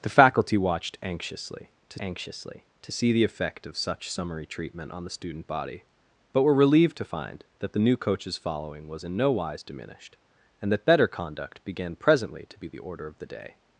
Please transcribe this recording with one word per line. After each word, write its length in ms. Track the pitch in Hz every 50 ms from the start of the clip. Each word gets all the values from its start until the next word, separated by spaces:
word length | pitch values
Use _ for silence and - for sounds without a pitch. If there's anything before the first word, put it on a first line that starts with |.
| -
The 60 | 110
faculty 480 | - - 135 127 - 117 104 - 110
watched 400 | 101 92 92 85 82 - - - _ -
anxiously 640 | 95 87 82 - - - - - - - - - _ _ _ _ _
to 100 | - -
anxiously 640 | 98 95 87 - - - - - - - - - _ _ _ _
to 100 | - -
see 220 | - - 120 117 113
the 100 | 113 110
effect 420 | 98 - - 110 85 - - -
of 100 | 87 76
such 360 | - - - 85 - - -
summary 340 | - - 90 87 82 80 78
treatment 460 | - - - 82 73 - 85 80 69
on 140 | - 90 87
the 40 | -
student 380 | - - - 87 76 80 80
body, 380 | - 78 76 71 67 62 - _ _ _ _ _ _ _ _ _ _ -
but 100 | 135 135
were 100 | 151 143
relieved 440 | 135 143 139 147 156 170 156 -
to 80 | - -
find 420 | - - 80 65 50 - - - _ _ _
that 120 | - 95
the 80 | - 104
new 160 | 107 120 127
coach's 420 | - - 110 98 - - 92 87
following 520 | - _ 85 80 76 76 76 76 76 78 78
was 160 | 78 80 87
in 100 | 87 90
no 160 | 101 131 143
wise 320 | 131 98 85 78 73 - -
diminished, 540 | - 76 65 58 50 - - - - _ _ _ _ _ _ _ _ _ _
and 100 | - 101 104
that 120 | 101 _
better 220 | - 165 160 123
conduct 560 | 98 - - 87 78 76 73 71 - - - _
began 320 | 101 90 - 90 87 85
presently 500 | _ - 151 156 127 110 76 76 76 - _
to 100 | - _
be 80 | -
the 120 | 82 - 65
order 280 | - 87 87 - 78
of 120 | 76 76 _
the 60 | 76
day. 300 | 69 64 55 53 - - _ _ _ _